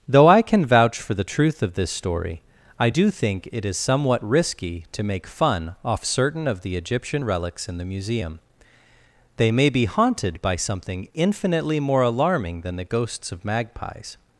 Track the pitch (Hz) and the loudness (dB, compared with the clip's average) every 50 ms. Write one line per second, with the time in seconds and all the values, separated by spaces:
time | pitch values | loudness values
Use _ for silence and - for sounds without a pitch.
0 | _ - 127 139 147 165 185 226 226 - 220 208 160 120 123 120 117 113 - - | _ 6 8 10 10 10 10 8 6 4 2 2 4 6 6 6 6 6 2 -4
1 | - - 107 92 95 - - - 147 160 147 - - 92 87 98 95 - - - | -6 -4 -4 -4 -2 -2 0 2 2 2 2 0 -4 -2 0 -2 -4 -2 -4 -6
2 | - 95 85 85 85 87 82 - _ _ _ _ _ _ - - 117 117 113 156 | -4 -4 -4 -2 -4 -6 -8 -10 _ _ _ _ _ _ -4 0 0 0 2 2
3 | 202 214 - - - 107 98 92 - - - 117 98 101 92 - - - 131 139 | 0 0 0 0 -2 -2 -2 -4 -8 -8 -8 -6 -4 -4 -4 -4 -2 0 0 0
4 | 147 131 123 113 - 104 123 160 170 - - - 101 87 85 85 80 - - - | 2 0 0 0 0 2 2 2 2 0 -6 -8 -8 -8 -8 -10 -12 -12 -8 -6
5 | 107 104 98 92 - - - - 165 151 107 87 82 82 90 _ - 123 110 - | -4 -4 -4 -6 -8 -12 -4 -2 0 0 0 -2 -6 -8 -12 _ -4 -4 -4 -4
6 | - - - - 127 147 156 165 160 139 107 87 - 98 90 90 85 - 120 123 | -4 -4 0 0 0 0 -2 -4 -4 -4 -6 -4 -6 -6 -6 -6 -4 -4 -4 -4
7 | - - - 147 135 110 92 87 85 87 - - - - 87 87 90 92 95 98 | -4 -4 -6 -4 -2 -2 -2 -2 -4 -6 -8 -10 -12 -10 -8 -8 -8 -8 -8 -8
8 | 95 107 120 113 95 80 80 82 _ _ _ _ - _ _ _ _ _ _ _ | -4 -4 -4 -4 -4 -6 -10 -12 _ _ _ _ -20 _ _ _ _ _ _ _
9 | _ _ _ _ _ _ _ - 117 113 113 123 139 147 123 127 120 98 - - | _ _ _ _ _ _ _ 0 2 2 4 4 4 4 4 2 0 2 2 2
10 | 226 254 233 - - 95 80 82 - 95 92 87 - - 101 92 - - 95 92 | 2 2 2 0 -4 -4 -4 -2 -2 -2 -2 -2 -2 -4 -6 -6 -6 -8 -8 -8
11 | - - _ 156 165 202 208 - - 185 170 160 143 151 156 151 139 139 135 131 | -10 -10 _ 0 0 0 0 0 -2 -2 -2 0 -2 -2 -2 -2 0 2 2 2
12 | 127 120 117 120 147 175 190 151 98 85 85 85 82 90 90 90 92 - 113 117 | 2 2 2 2 0 0 0 -2 -2 -4 -8 -6 -6 -6 -6 -6 -6 -4 -2 -2
13 | 120 110 - - - - - 87 - 107 107 117 117 107 _ - - 95 - - | -2 -4 -8 -14 -12 -12 -14 -8 -6 -4 -4 -4 -4 -6 _ -12 -12 -10 -12 -14
14 | 113 - - _ _ _ _ | -16 -18 -20 _ _ _ _